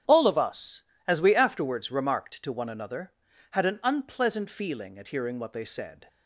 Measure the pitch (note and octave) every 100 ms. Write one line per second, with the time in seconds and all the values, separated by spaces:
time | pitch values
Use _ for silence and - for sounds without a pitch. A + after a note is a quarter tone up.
0 | - D#4+ B3 D#3 A#2 - - - _ _
1 | - E3 F#3 G#3 C4 - C#3 A#2+ - C3+
2 | C3+ B2 - - D3 A#2+ A#2 A2 G#2 B2
3 | F#3 _ _ _ _ G3 F#3 G3+ B3 D4
4 | C4+ - A#3+ A3 G3 - G3 B2 G2 G2
5 | G2+ C#3 A#2+ B2 A2 A2+ A2 - F#2 D2+
6 | - _